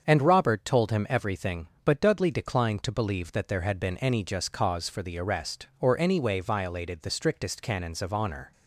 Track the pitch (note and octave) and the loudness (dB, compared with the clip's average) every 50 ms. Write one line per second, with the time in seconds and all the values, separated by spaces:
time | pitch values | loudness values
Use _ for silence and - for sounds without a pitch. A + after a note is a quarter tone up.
0 | _ - D3+ D3 C3 E3 F#3 F#3+ - A#2+ A2 G#2 _ - - B2 A2 - A2+ G#2+ | _ 6 6 6 8 6 6 6 6 4 0 0 _ 2 4 4 4 4 2 0
1 | G#2 - B2+ A#2+ - G#2 F#2 - - G2 F2 E2+ D#2+ - _ _ _ E3+ D3 - | 0 2 0 0 0 -2 -4 -2 -4 -4 -4 -4 -8 -12 _ _ _ 2 2 4
2 | - G#3 G#3+ - F#3 F3 A#2+ G#2+ - - - B2+ A#2+ A2 G#2 G2 - - G#2+ - | 4 4 4 4 2 0 0 -2 -6 0 0 2 2 2 0 -2 -4 -4 -2 -2
3 | A2+ G2+ G2+ F2+ F2 - - A2 F#2 - G2+ F#2 E2+ G#2 G2+ F2+ G2+ F#2+ F2+ E2 | -2 0 -2 -4 -4 -4 -4 -4 -2 -2 -4 -2 0 -2 -2 -2 -2 -4 -4 -2
4 | C3 C3 B2 A2 F#2+ - G2+ F2+ - - - - A2 F#2+ F2 F2 E2+ - - G#2+ | -2 0 0 0 -2 -2 -4 -4 -4 -6 -2 0 0 0 0 -2 -6 -8 -8 -8
5 | F2 F2+ E2+ F2 F2+ G2+ G2 E2 D#2+ - - _ - _ _ _ - B2+ B2 - | -8 -6 -6 -4 -2 -2 -2 -2 -4 -8 -12 _ -16 _ _ _ 2 2 2 2
6 | E3+ F3+ F#3+ F3 B2+ A2 G2 F#2+ F2+ - G#2+ G2+ F#2+ F2+ F2 F2+ F2 E2+ F2+ E2 | 2 0 0 0 0 0 -2 -2 -2 -2 -2 -2 -2 -4 -4 -6 -6 -6 -8 -8
7 | - G2 - - - D#3+ D3+ _ - F#2 - - - - G#2+ F#2 F2 E2+ E2 - | -6 -8 -8 -2 -2 -2 -2 _ -6 -6 -6 -8 -4 -4 -4 -4 -4 -6 -6 -6
8 | G2+ F#2 G#2 G#2 A2 F#2+ D2+ C#2 B2+ - _ _ _ | -6 -4 -2 -2 -2 -2 -4 -8 -12 -16 _ _ _